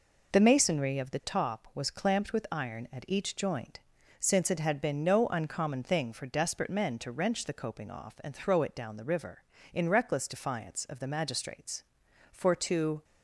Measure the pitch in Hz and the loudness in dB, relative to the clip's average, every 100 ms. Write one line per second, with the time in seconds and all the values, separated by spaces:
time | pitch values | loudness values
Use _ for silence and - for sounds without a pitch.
0 | _ _ _ 196 220 277 - 151 135 135 | _ _ _ 6 8 8 4 2 0 -2
1 | 131 143 - 196 139 113 - - 139 - | -4 -6 -2 0 0 -4 -10 -6 -6 0
2 | 196 196 202 220 - 160 123 113 123 131 | 2 2 0 -4 -2 -6 -4 -6 -8 -10
3 | - 196 - - 196 143 - - _ _ | -2 -2 -2 -4 -2 -2 -6 -18 _ _
4 | _ _ - 190 160 170 156 143 151 143 | _ _ 2 4 4 2 2 2 0 2
5 | 160 208 233 165 156 - 156 131 123 175 | 4 4 4 0 -2 -2 -2 -4 0 0
6 | 120 113 135 147 165 - - 196 185 117 | 0 -8 -4 0 0 -2 -2 0 -2 -2
7 | 127 120 202 233 - - 117 - 101 95 | -6 -2 -2 -2 -6 -6 -8 -8 -10 -10
8 | - - 156 - - 180 139 - 113 107 | -14 -12 -12 -4 2 4 2 -4 -10 -8
9 | 117 170 95 - _ - - - 170 208 | -4 -4 -4 -14 _ -20 -8 -2 4 2
10 | 247 139 - - 143 120 110 - - 135 | 2 -2 -2 -6 -4 -6 -6 -10 -10 -8
11 | 135 151 151 120 - - - - _ _ | -6 -4 -4 -4 -8 -12 -12 -12 _ _
12 | _ _ - - 185 175 - 170 156 156 | _ _ -20 0 2 2 0 2 2 -2
13 | _ _ | _ _